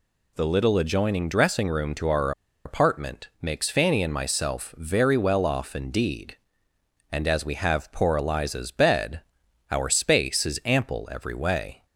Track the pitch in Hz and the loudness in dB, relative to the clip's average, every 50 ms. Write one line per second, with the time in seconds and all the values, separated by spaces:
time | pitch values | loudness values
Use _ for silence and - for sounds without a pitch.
0 | _ _ _ _ _ _ _ - 80 78 85 98 113 113 104 95 80 80 87 95 | _ _ _ _ _ _ _ -2 0 2 2 4 4 4 4 4 2 2 2 2
1 | 104 107 101 90 87 82 85 104 139 180 - - 107 90 80 78 73 76 73 - | 2 2 0 0 -2 0 4 4 2 4 2 -2 -2 0 0 -2 -2 -2 -4 -2
2 | 85 80 78 73 71 67 69 _ _ _ _ _ _ - - - 143 160 - - | 0 0 0 2 0 -2 -4 _ _ _ _ _ _ -16 0 2 2 2 2 -2
3 | 73 67 - - - - _ _ - 80 76 - - - - 139 156 185 165 107 | -8 -8 -8 -12 -18 -20 _ _ -4 -4 -4 -4 -4 -2 2 2 2 4 2 2
4 | 87 80 73 69 65 64 - - - 69 65 60 - - - - 82 78 90 107 | 0 0 -2 -2 -4 -4 -4 -2 -2 -4 -4 -6 -10 -14 -14 -12 -6 -2 2 2
5 | 127 135 139 127 98 95 98 98 92 78 71 65 69 - - 76 69 65 64 107 | 4 4 4 4 4 4 2 4 2 2 0 -2 -4 -6 -8 -8 -8 -2 0 0
6 | 120 95 67 55 - - - _ _ _ _ _ _ _ _ _ _ _ _ _ | 0 0 -2 -6 -10 -18 -20 _ _ _ _ _ _ _ _ _ _ _ _ _
7 | _ _ - 76 78 80 80 78 76 76 71 - - 87 80 76 - - - - | _ _ -4 -2 0 0 0 0 0 -4 -6 -2 0 0 0 0 -2 -8 -2 0
8 | 98 85 78 73 71 76 78 78 73 71 - 64 62 - _ - 147 170 120 67 | 2 2 2 2 0 0 -2 -2 -2 -4 -4 -6 -8 -10 _ 2 4 4 4 2
9 | 52 53 - - _ _ _ _ _ _ _ _ _ _ - 69 67 67 - - | -2 -6 -10 -14 _ _ _ _ _ _ _ _ _ _ -4 -2 0 0 0 0
10 | - - 160 113 69 65 - - - 78 71 - _ 117 127 135 113 - - 55 | 4 4 4 4 2 0 -2 -2 -2 -2 -4 -4 _ 0 0 0 0 -2 -6 -8
11 | 55 - 64 - - 64 58 60 73 90 92 71 52 50 - _ _ _ _ | -6 -8 -10 -8 -8 -8 -6 -2 0 0 0 0 -2 -8 -14 _ _ _ _